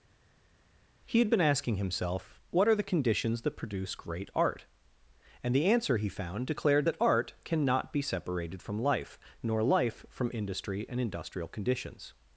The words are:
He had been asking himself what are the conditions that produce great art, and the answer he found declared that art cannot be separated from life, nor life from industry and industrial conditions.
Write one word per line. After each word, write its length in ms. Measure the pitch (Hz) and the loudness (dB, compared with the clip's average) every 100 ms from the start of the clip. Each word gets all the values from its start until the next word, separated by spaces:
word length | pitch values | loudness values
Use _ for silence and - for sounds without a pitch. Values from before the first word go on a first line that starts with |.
| _ _ _ _ _ _ _ _ _ _ | _ _ _ _ _ _ _ _ _ _
He 140 | - 226 | 0 2
had 120 | 220 | 4
been 100 | 214 | 4
asking 360 | 156 139 - 98 | 4 2 0 -2
himself 640 | 98 - 87 92 - - _ | -2 -2 -2 -4 -6 -20 _
what 160 | 170 214 | 2 4
are 80 | |
the 80 | 208 | 4
conditions 600 | - 175 117 107 117 113 | 4 2 4 2 2 0
that 140 | 147 - | -2 -4
produce 380 | 110 98 95 | -6 -4 -4
great 380 | - - 85 101 | -6 -6 -6 -4
art, 300 | - 160 - - _ _ _ _ _ _ - | 0 0 0 -18 _ _ _ _ _ _ -6
and 120 | 123 | 0
the 100 | 131 | 2
answer 320 | 170 240 - 113 | 4 2 2 0
he 120 | 104 | 0
found 380 | - 87 95 127 | -4 -6 -6 -4
declared 400 | 147 151 143 | 0 4 4
that 160 | 147 - | 2 0
art 340 | 226 117 - - | 2 2 0 -12
cannot 500 | - 160 135 127 - | -4 0 2 0 0
be 80 | 147 | -4
separated 600 | 135 87 - 90 85 90 | -2 -6 -4 -4 -4 -8
from 200 | - 104 | -6 -2
life, 360 | 131 110 71 - - - | 0 0 -4 -16 -20 -8
nor 220 | 113 110 | -2 0
life 420 | 113 180 120 - - | 2 2 0 -4 -20
from 220 | - 120 | -6 -4
industry 560 | 117 101 95 - 98 107 | -2 -4 -4 -4 -6 -4
and 100 | 123 | -4
industrial 480 | 120 87 - 92 82 | -4 -4 -6 -6 -6
conditions. 640 | - 101 123 - - - - _ | -4 -2 -2 -4 -12 -18 -20 _